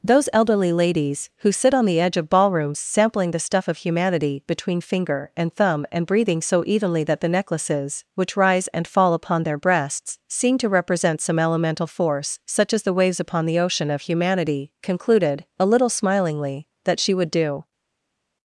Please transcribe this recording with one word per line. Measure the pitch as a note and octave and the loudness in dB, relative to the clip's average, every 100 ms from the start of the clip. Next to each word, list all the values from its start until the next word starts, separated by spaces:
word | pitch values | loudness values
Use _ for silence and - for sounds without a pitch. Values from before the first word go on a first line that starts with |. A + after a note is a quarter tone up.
Those | - C4 C#4+ | 6 4 4
elderly | A3 A3+ G3+ F3+ | 2 2 2 2
ladies, | E3+ F3 E3+ C#3+ C#3+ - _ | 2 2 2 -2 -4 -10 _
who | G#3 | 0
sit | F#3+ C4 | 2 2
on | C4 | 4
the | G#3+ E3 | 2 2
edge | F3+ F3 | 0 -2
of | D#3+ | 2
ballrooms | F#3+ G3+ F3 D3 D3 | 2 4 2 -2 -6
sampling | - - A3 A3 F3 | -2 0 2 0 -2
the | D#3+ | -4
stuff | - F#3+ F#3 | -2 -2 -2
of | E3 | -4
humanity | F3+ E3+ F#3 E3+ C#3+ C#3 - | -2 0 0 0 -2 -4 -6
between | E3 - F3 | -6 -4 -6
finger | - F#3 F3 C#3 C#3+ - | -2 -4 -2 -4 -6 -4
and | E3 | -4
thumb | - G3+ D3+ D3 | 0 0 0 -4
and | E3+ E3+ | -4 0
breathing | G3+ A3 E3 | 2 2 0
so | - F3+ | 0 0
evenly | - G#3+ G3 E3 | 2 0 0 0
that | D#3 D3+ | 0 -2
the | E3+ | 0
necklaces, | F3+ G3+ E3 - D3 C#3 - _ | -2 -2 -6 -2 -4 -4 -10 _
which | - F#3 | -4 -4
rise | - F#3+ F#3 F#3 | 2 2 2 -2
and | E3 E3 | -6 -2
fall | - F#3 | 2 2
upon | E3 - E3 | 2 0 -2
their | D#3+ D3 | 0 -2
breasts, | F3+ F3 C#3 - - - _ | 0 0 0 -8 -10 -16 _
seem | - B3 B3+ | -2 0 0
to | A3 | 2
represent | F#3+ - F3 F3 D#3 | 0 0 0 0 0
some | - E3 | -2 0
elemental | E3 E3 E3 D#3 | 2 0 0 -2
force, | E3 - E3+ C#3+ D3 - - | -6 -2 -2 -2 -6 -10 -6
such | - G#3 | -2 0
as | A3 | 0
the | - | 0
waves | F3+ F#3 F3+ | 2 0 0
upon | - E3+ | -4 -2
the | D#3+ E3 | 0 0
ocean | F3+ - D3+ | 0 -2 -2
of | C#3+ | -4
humanity, | - E3+ F3 F#3+ D3+ C#3+ C#3 _ | -2 -2 0 0 -2 -4 -6 _
concluded, | - F3+ - A3+ D#3+ C#3+ - - | -6 -4 2 4 4 -2 -10 -2
a | F#3+ | 2
little | A#3+ B3 | 4 2
smilingly, | - G3 G3 F3 D3+ C#3+ C#3 - _ | 0 0 0 0 -2 -6 -8 -12 _
that | - E3+ | -2 0
she | - | 0
would | F#3 E3+ | 0 0
do. | E3+ D#3 C#3 - _ _ _ _ _ _ _ _ | 0 0 -4 -10 _ _ _ _ _ _ _ _